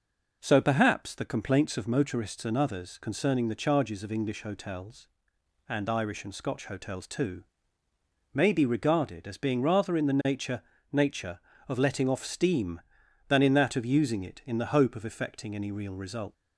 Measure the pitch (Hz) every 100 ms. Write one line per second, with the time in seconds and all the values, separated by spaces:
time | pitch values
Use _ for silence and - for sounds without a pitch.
0 | _ _ _ _ - 139 147 135 247 -
1 | - - - 117 - 135 151 - 107 123
2 | 143 123 104 - 113 117 143 92 90 -
3 | - 101 139 127 117 107 151 143 113 101
4 | 101 110 107 104 107 98 107 92 98 -
5 | - _ _ _ _ _ - 113 104 113
6 | 110 101 101 - 143 131 - 95 - 92
7 | - - 120 90 - _ _ _ _ _
8 | _ _ _ 135 190 165 131 120 147 165
9 | 117 85 98 98 139 123 139 190 190 170
10 | 143 139 135 139 - 123 _ _ _ 139
11 | 143 - 90 87 _ _ - 123 139 -
12 | 131 135 - - 180 156 92 85 _ _
13 | _ _ _ 139 139 139 131 135 117 143
14 | 139 110 92 - - 117 117 147 127 117
15 | 107 - 127 - 110 104 101 101 101 95
16 | 95 117 95 _ _